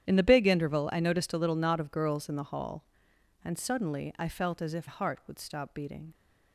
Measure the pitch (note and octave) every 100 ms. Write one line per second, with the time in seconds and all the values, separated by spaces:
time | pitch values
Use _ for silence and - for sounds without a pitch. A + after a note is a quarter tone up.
0 | - F#3+ F#3 B3+ G3 F3+ D#3+ D3+ D3 F3
1 | E3+ F3 E3 E3 E3 D#3+ E3 E3 D3+ D#3+
2 | D#3 D3 - D3 C#3+ C#3+ C3+ D#3 _ _
3 | _ _ _ _ - E3+ - B3+ F3+ C#3
4 | D3 - E3 - F3+ E3+ D#3+ E3 - -
5 | F#3 C3 - - - D3+ C#3 - C#3+ -
6 | D#3+ - _ _ _